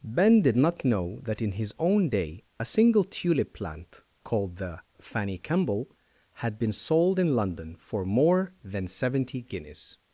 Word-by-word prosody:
Ben 200 - +5
did 130 - +3
not 160 +7 +2
know 105 -7 0
that 110 -3 -4
in 105 -3 -1
his 105 +1 -4
own 180 +1 +3
day 95 - -3 0.2
a 115 - -4
single 220 - +5
tulip 170 -3 -1
plant, 80 +3 -10 0.2
called 100 -6 -2
the 90 -4 -8 0.2
"Fanny 100 -4 -4
Kemble", 130 - -1 0.5
had 115 -2 -5
been 110 -2 0
sold 165 - +3
in 160 -8 +3
London 85 -6 -3
for 100 +3 -5
more 170 - +3
than 95 -2 -5
seventy 125 +6 -1
guineas. 75 - -8
115 Hz, 160 wpm, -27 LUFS, -, 0.5 s, Ben